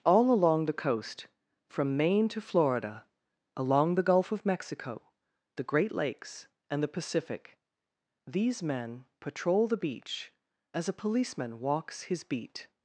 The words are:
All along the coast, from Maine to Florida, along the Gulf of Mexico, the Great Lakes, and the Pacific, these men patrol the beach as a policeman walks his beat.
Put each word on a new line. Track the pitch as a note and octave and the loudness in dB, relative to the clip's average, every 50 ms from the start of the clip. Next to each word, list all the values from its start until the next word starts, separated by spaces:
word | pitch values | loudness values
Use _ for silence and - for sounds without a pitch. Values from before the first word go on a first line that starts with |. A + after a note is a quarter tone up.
| _ | _
All | D#3+ F3+ G#3+ B3 B3+ | 6 6 6 6 6
along | B3+ G#3 F3 E3 D#3+ D#3+ D#3+ | 4 6 6 6 4 4 2
the | D3+ - - | 0 -2 -2
coast, | - D3 A#2+ A2 G#2+ - - - - - _ _ _ _ _ _ _ _ | 0 0 -2 -2 -4 -10 -14 -16 -18 -20 _ _ _ _ _ _ _ _
from | - - C#3+ C#3 C3+ | -2 -2 0 0 2
Maine | C#3 D3+ E3+ G3 G#3 A3 G#3+ | 2 2 4 4 4 2 0
to | - A3 | -2 -6
Florida, | - - - F3 D#3 C3+ B2+ A#2+ A2 G#2 G#2+ A#2+ - _ _ _ _ _ _ _ _ _ _ | -8 0 2 4 4 4 2 0 -4 -6 -10 -12 -18 _ _ _ _ _ _ _ _ _ _
along | - C3 C3 C3+ C#3 D3+ E3+ F3+ | -4 0 4 4 4 4 4 2
the | F#3 F3 | 2 4
Gulf | F#3+ F3+ F#3 F#3 - | 4 4 4 4 2
of | G#3+ G3+ _ | -6 -4 _
Mexico, | G3+ F#3 - - - D3+ - - C3 A2+ - _ _ _ _ _ _ _ _ _ _ _ | -2 -2 -2 -6 -12 -12 -10 -8 -10 -10 -10 _ _ _ _ _ _ _ _ _ _ _
the | - B2+ | -10 -6
Great | - C#3 D3+ F#3+ A3 | 0 2 2 2 0
Lakes, | - - D#3+ C3 - - - - - - - _ _ _ _ _ | -2 -2 -2 -2 -4 -8 -14 -18 -18 -18 -20 _ _ _ _ _
and | D3 D3 | -2 -2
the | D3 | -2
Pacific, | D3 - F3+ - - - E3 - - A#2+ - _ - _ _ _ _ _ _ _ _ _ _ _ _ _ _ _ | -2 -4 -8 -8 -2 -4 -4 -2 -2 -10 -10 _ -20 _ _ _ _ _ _ _ _ _ _ _ _ _ _ _
these | C3 B2+ F#3 A3 B3 A#3+ - F#3 | -4 -2 0 0 0 -2 -2 -4
men | D3+ C#3 B2+ A#2 A#2 A#2 B2+ C3 _ _ _ | -4 -4 -4 -4 -8 -10 -14 -16 _ _ _
patrol | - F#3 - - - F3 F3+ G#3 A3+ | -12 -12 -10 -4 0 2 2 2 2
the | G#3+ A#3 | 2 0
beach | F#3+ - D#3 A#2 - - - - - - - _ _ _ _ _ _ _ _ | -2 -2 -6 -6 -8 -10 -12 -12 -12 -12 -16 _ _ _ _ _ _ _ _
as | - D#3+ E3 G3 | -6 -4 -4 -4
a | F#3 | -6
policeman | - - G#3+ A3 B3 B3+ - - - C3 A#2 A2+ A2+ | -4 -4 -2 0 0 -2 -2 -4 -6 -6 -6 -6 -6
walks | A#2+ C#3 C#3+ D#3 - - - - - | -2 -2 -2 -2 -4 -8 -14 -14 -6
his | - F#3 E3 - | -6 -6 -6 -4
beat. | _ C#3+ A#2+ A2 - _ - - _ _ _ | _ -6 -6 -6 -10 _ -18 -18 _ _ _